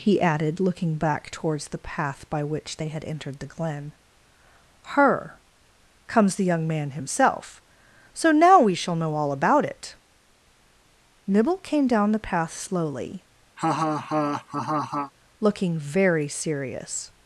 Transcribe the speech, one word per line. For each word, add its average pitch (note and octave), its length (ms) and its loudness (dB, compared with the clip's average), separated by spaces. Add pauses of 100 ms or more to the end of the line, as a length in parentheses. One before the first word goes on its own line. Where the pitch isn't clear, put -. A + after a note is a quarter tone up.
he G3+ 180 4
added, D#3+ 400 0
looking F3+ 360 -2
back D3+ 340 -2
towards - 400 -6
the - 80 -10
path - 520 -8
by D3 140 -4
which D3 340 -6
they D#3 100 -8
had D3+ 180 -8
entered C#3+ 320 -10
the C#3+ 80 -12
glen, D3 480 -8 (1040)
"her B3 400 2 (720)
comes G3+ 300 4
the F#3 120 0
young E3 180 0
man D3+ 220 -2
himself, - 720 -2 (500)
so - 200 2
now F4 280 8
we G#3 140 6
shall E3+ 220 -4
know D#3+ 180 -2
all D3+ 180 0
about F#3 320 2
it." - 320 -10 (1300)
Nibble A3+ 300 4
came D4+ 280 0
down G#3+ 280 4
the A3 60 0
path E3 380 -4
slowly, D3+ 680 -6 (2250)
looking G3 360 0
very D#3 520 0
serious. - 840 -8 (140)